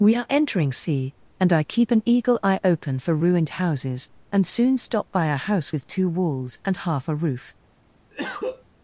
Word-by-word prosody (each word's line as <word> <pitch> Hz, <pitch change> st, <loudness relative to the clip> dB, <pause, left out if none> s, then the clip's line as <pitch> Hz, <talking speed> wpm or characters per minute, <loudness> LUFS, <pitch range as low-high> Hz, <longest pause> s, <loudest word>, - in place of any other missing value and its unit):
We 215 Hz, +2 st, +7 dB
are 240 Hz, 0 st, -2 dB
entering 230 Hz, -, +2 dB
C, 135 Hz, 0 st, -1 dB, 0.3 s
and 180 Hz, -2 st, +4 dB
I 160 Hz, -, +4 dB
keep 235 Hz, +10 st, 0 dB
an 225 Hz, -2 st, +5 dB
eagle 240 Hz, 0 st, +3 dB
eye 195 Hz, -1 st, +2 dB
open 160 Hz, -7 st, +1 dB
for 140 Hz, +6 st, -1 dB
ruined 170 Hz, 0 st, +2 dB
houses, 140 Hz, -8 st, -2 dB, 0.2 s
and 195 Hz, -3 st, +3 dB
soon 250 Hz, +6 st, +4 dB
stop 220 Hz, -3 st, -1 dB
by 185 Hz, -5 st, +1 dB
a 145 Hz, -1 st, 0 dB
house 165 Hz, 0 st, -1 dB
with 145 Hz, -4 st, -5 dB
two 185 Hz, -1 st, 0 dB
walls 150 Hz, -8 st, -3 dB
and 195 Hz, -2 st, -1 dB
half 160 Hz, -7 st, -4 dB
a 155 Hz, -, -1 dB
roof. 145 Hz, -6 st, -4 dB
175 Hz, 185 wpm, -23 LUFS, 145-205 Hz, 0.3 s, We